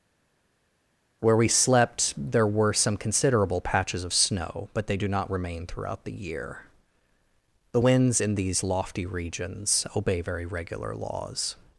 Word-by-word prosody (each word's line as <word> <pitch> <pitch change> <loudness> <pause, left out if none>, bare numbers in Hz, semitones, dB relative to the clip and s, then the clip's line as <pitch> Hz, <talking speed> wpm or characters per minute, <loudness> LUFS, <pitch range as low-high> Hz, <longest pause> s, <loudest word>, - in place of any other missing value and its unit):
Where 115 0 +5
we 115 0 +4
slept, 120 +1 +5
there 110 - +1
were 105 0 +2
some 105 0 +3
considerable 105 - +2
patches 90 -1 -2
of 90 - -5
snow, - - +1
but - - -3
they 100 - -2
do 100 - -2
not 100 0 -3
remain 85 -2 -6
throughout 90 - -9
the - - -10
year. - - -10 1.1
The 120 - +2
winds 125 -1 +5
in 105 0 0
these 95 -1 -1
lofty 95 0 -3
regions 90 +4 -1
obey 100 -4 -1
very 85 -1 -6
regular 85 -1 -8
laws. - - -5
100 Hz, 145 wpm, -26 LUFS, 90-110 Hz, 1.1 s, Where